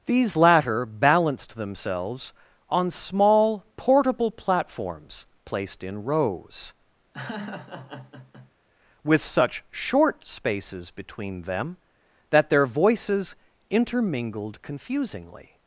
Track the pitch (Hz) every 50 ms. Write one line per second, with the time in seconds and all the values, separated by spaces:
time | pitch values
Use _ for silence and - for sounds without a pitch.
0 | _ - 240 254 254 214 151 156 165 170 175 160 - 123 110 113 123 110 110 107
1 | 139 139 156 180 170 156 131 - - - - 113 107 101 98 - - 104 92 90
2 | 90 101 120 135 - - _ _ _ _ _ _ _ _ - 180 180 180 165 -
3 | - - 185 196 202 208 214 214 214 220 220 196 _ _ _ - - - 262 277
4 | 277 262 247 - 233 220 - - - - 185 175 156 - - - 104 90 82 76
5 | 76 - - - - _ _ _ _ - - 101 101 98 - _ 92 92 98 104
6 | 104 127 147 160 147 110 92 80 - - - - - - _ _ _ _ _ _
7 | _ _ _ - 131 - 220 208 202 202 196 180 - - - 147 - - 147 135
8 | - _ - 127 - _ _ - - _ _ _ _ _ _ _ _ _ _ _
9 | _ 147 156 147 - - - 170 127 120 - - _ _ - - - - - 277
10 | 311 285 - _ _ - - - - 123 104 101 - - 98 92 87 - _ -
11 | 90 - - - 104 98 95 90 82 95 92 95 120 160 180 _ _ _ _ _
12 | _ _ _ _ _ _ - 151 147 - 151 143 139 127 110 143 175 214 233 -
13 | - - 202 202 185 - - _ _ _ _ _ _ _ 190 226 240 - 240 247
14 | 233 196 147 120 120 113 104 107 104 107 104 - - - 143 139 - - 254 285
15 | 277 - - 92 85 85 - - - _ _ _ _